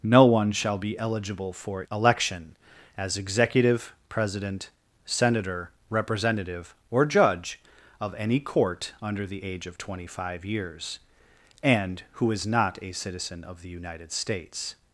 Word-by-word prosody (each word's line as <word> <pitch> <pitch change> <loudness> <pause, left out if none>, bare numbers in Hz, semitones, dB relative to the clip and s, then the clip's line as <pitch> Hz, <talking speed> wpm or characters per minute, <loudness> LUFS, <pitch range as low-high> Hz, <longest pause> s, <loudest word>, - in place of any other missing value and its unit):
No 125 +4 +11
one 110 -4 +6
shall 105 0 0
be 105 +3 -4
eligible 105 -4 -4
for 95 0 -8
election 105 -7 +3 0.4
as 95 0 -2
Executive, 120 +4 +3 0.2
President, 100 -3 -3 0.4
Senator, 95 -8 +1 0.2
Representative 105 -5 -1 0.2
or 130 +5 +5
Judge 100 - +4 0.4
of - - -5
any 115 +5 +1
court - - 0
under 105 -1 -4
the 100 0 -9
age 90 -2 -7
of 90 0 -13
twenty 90 -4 -9
five 90 0 -7
years, 95 -6 -6 0.6
and 100 -8 +3
who 120 -2 +1
is 100 -3 -2
not 110 -4 +2
a 95 -3 -9
citizen 90 -2 -6
of 90 -2 -14
the 90 - -14
United 85 -2 -12
States. - - -4
100 Hz, 135 wpm, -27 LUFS, 90-110 Hz, 0.6 s, No